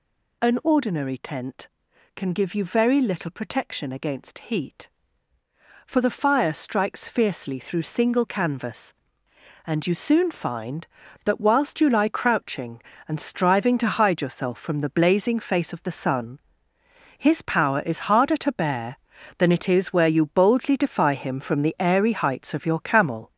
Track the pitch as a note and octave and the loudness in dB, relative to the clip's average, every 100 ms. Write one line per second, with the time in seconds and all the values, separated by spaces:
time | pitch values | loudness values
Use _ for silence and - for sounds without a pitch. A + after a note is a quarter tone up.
0 | _ _ _ _ A#3+ A#3+ D#4+ D4+ A#3+ D#3+ | _ _ _ _ 0 2 2 2 2 -2
1 | C3+ C3 - C#3 B2+ - - _ _ _ | -2 -6 -8 -8 -8 -10 -20 _ _ _
2 | _ - F#3 F3 F#3 G#3 F#3 A3+ A#3 C#4 | _ -6 -4 -2 -2 -2 -2 2 2 2
3 | A#3+ F3 F#3+ - A3+ C4 - - C#3 C3 | 2 -2 -6 -10 -6 -4 -6 -8 -8 -6
4 | D#3 C3+ - - - A3 C3 - - _ | -6 -6 -10 -18 -6 -6 -6 -14 -20 _
5 | _ _ _ _ _ _ _ - _ B3+ | _ _ _ _ _ _ _ -20 _ 0
6 | A#3+ - C#4+ C#4 E3+ D3+ - G#3 G3 - | 0 0 0 2 2 -2 -4 -2 -2 -4
7 | - - A3 F3 - C3 - E3+ D#3+ - | -6 0 0 -2 -8 -8 -4 -4 -2 0
8 | A#3+ A#3+ A#3 G#3+ E3+ C3+ A#2+ - - _ | 2 2 -2 -2 -2 -2 -8 -10 -18 _
9 | _ _ _ _ - - - D#3 E3 F3 | _ _ _ _ -20 -16 -4 -4 -2 -4
10 | - D#4 F4+ - C#3 A#2+ A2 D3+ - _ | 2 2 2 -2 -6 -6 -6 -10 -12 _
11 | - - - - G#3 A#3+ C#4+ - D4+ A3+ | -20 -6 -4 0 2 2 0 0 2 4
12 | G#3+ - A#3+ A3+ - - A#2+ A#2 - - | 0 0 0 0 -2 -10 -8 -12 -20 -20
13 | - D3+ - - F3+ G3 A#3 B3 A3 F3 | -8 -6 -6 0 4 4 2 2 0 2
14 | G#3 F3 C3 - B2+ A#2 - D3 C#3+ - | 2 2 -4 -4 -6 -6 -4 -4 -2 2
15 | E3+ G3+ A#3+ A#3 - F3+ E3 E3 - - | 4 2 0 -4 -2 -2 -2 -8 -8 -4
16 | F3+ C3 A#2 C3+ _ _ _ _ _ _ | -2 -2 -4 -14 _ _ _ _ _ _
17 | _ _ C#4+ D#4+ - F#3 D3 C#3 - D#3+ | _ _ 0 0 0 0 2 0 -2 -6
18 | - G#3+ C#4 D#4 - - D#3 B2+ A#2 C#3 | 2 2 4 0 -2 -2 -2 -2 -6 -12
19 | _ - - - F3 F3 - F3+ F#3 F3+ | _ -20 -20 0 2 2 4 2 2 2
20 | E3 D#3+ D#3 - F#3+ B3 - C#4 - - | 4 4 2 4 4 4 2 0 0 2
21 | D#3 C#3 C#3 C3 - C#3+ D3+ - F3 F#3+ | 0 0 -4 -6 -2 0 0 0 2 2
22 | A3 A3 D3 C3 - D3+ E3 D#3+ - A3+ | 2 0 -2 -2 -6 -4 -2 -4 2 2
23 | D#3+ A2 A2 | 2 -2 -10